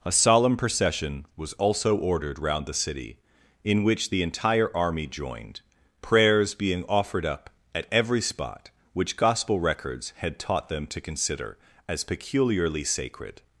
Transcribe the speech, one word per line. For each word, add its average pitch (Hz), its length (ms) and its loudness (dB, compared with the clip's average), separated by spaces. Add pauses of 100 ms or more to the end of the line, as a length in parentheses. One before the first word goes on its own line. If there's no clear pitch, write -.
A 90 80 -4
solemn 117 460 6
procession 78 680 -2 (100)
was 78 160 -10
also 104 420 2
ordered 76 440 -2
round 76 260 -2
the 71 80 -8
city, 67 440 -6 (460)
in 104 200 2
which 110 260 2
the 92 140 0
entire 110 520 0
army 85 300 0
joined, 60 560 -12 (400)
prayers 107 540 6
being 92 340 -2
offered 101 340 0
up 76 280 -6 (240)
at 82 160 -4
every 117 300 2
spot - 500 -8 (220)
which 92 220 -2
gospel 113 440 2
records 73 580 -2
had 80 220 -6
taught - 300 -4
them 76 180 -4
to - 140 -10
consider 67 560 -6 (300)
as 82 160 -6
peculiarly 92 800 0
sacred. - 580 -8 (180)